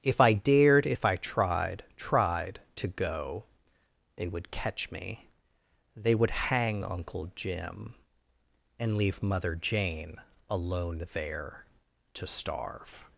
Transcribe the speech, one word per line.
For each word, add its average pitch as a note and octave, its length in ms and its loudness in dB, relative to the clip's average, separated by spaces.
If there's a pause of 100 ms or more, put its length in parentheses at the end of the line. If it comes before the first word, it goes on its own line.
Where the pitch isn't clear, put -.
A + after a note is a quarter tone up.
If C3 160 2
I A#2+ 140 10
dared C#3+ 540 6
if - 180 -2
I G2 100 4
tried F2+ 680 -2 (140)
tried E2+ 640 0 (160)
to - 100 -2
go D#2+ 560 -4 (720)
they F2+ 140 -6
would F2+ 240 -8
catch - 400 -6
me. F#2 340 -12 (720)
They A2+ 180 2
would - 320 2
hang A2+ 380 0
Uncle F#2 500 -6
Jim F2+ 600 -8 (840)
and A2 180 -2
leave G2+ 260 0
Mother F2+ 340 0
Jane E2 580 -4 (340)
alone F2 640 -4
there D#2 520 -8 (480)
to - 140 -8
starve." - 760 -6 (140)